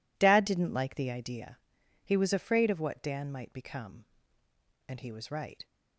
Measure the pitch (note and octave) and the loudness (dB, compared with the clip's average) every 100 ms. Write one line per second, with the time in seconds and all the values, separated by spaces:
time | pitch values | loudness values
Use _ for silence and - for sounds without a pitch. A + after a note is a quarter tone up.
0 | _ _ G3 G#3 G3+ F3+ F3 B2 C3+ - | _ _ 8 8 6 0 0 0 -4 -4
1 | B2+ B2 A#2+ A#2+ G2 - _ _ _ _ | -4 -4 -8 -10 -12 -18 _ _ _ _
2 | _ G3 F#3+ G3 - A3+ A3+ F3 D#3 - | _ 2 2 0 2 4 4 2 -2 -4
3 | D3 C#3 C#3+ C3+ - C3 - C#3 G#2+ D2 | -6 -4 -6 -8 -10 -12 -10 -10 -10 -16
4 | G#2 _ _ _ _ _ _ _ - B2 | -20 _ _ _ _ _ _ _ -14 -10
5 | B2 A2 - D3+ A2 - - _ _ | -10 -12 -8 -8 -8 -12 -20 _ _